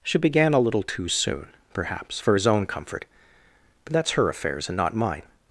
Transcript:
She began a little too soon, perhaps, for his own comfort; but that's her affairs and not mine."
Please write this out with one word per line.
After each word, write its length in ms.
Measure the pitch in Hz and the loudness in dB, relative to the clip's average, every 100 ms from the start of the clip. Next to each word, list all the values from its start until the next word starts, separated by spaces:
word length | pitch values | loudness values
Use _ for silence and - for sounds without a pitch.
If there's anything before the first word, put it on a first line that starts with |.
She 140 | - 170 | 0 2
began 360 | 165 151 156 | 4 4 6
a 60 | 143 | 4
little 240 | 120 110 | 4 0
too 240 | - - 87 | -2 -6 -4
soon, 400 | - - 71 - _ _ | -2 -2 -4 -10 _ _
perhaps, 460 | - 85 90 - - | -8 -6 -8 -10 -2
for 180 | - | 2
his 140 | 101 110 | 4 4
own 200 | 107 95 | 2 0
comfort; 380 | - 76 - - _ _ _ _ _ _ _ | -8 -10 -12 -12 _ _ _ _ _ _ _
but 80 | - | -2
that's 180 | 160 160 | -2 0
her 160 | - 95 | 2 2
affairs 400 | - - 71 - | 0 -4 -4 -4
and 80 | 92 | -2
not 180 | 90 | -2
mine." 280 | 110 113 78 - _ _ | 0 -4 -4 -12 _ _